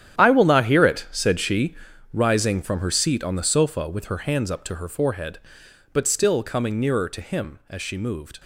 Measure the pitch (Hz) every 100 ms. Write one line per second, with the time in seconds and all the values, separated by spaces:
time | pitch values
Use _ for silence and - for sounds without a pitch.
0 | - - 208 262 175 139 113 147 135 -
1 | - - 107 87 - 101 151 - - -
2 | - 107 117 110 110 95 - 92 92 -
3 | 160 131 90 92 - 151 156 - 78 98
4 | - 90 - 147 98 85 - 85 87 -
5 | 143 87 80 - - - - _ _ 143
6 | - - 202 151 - 123 117 107 135 123
7 | 87 - - 185 82 69 _ 95 - 95
8 | 117 85 71 -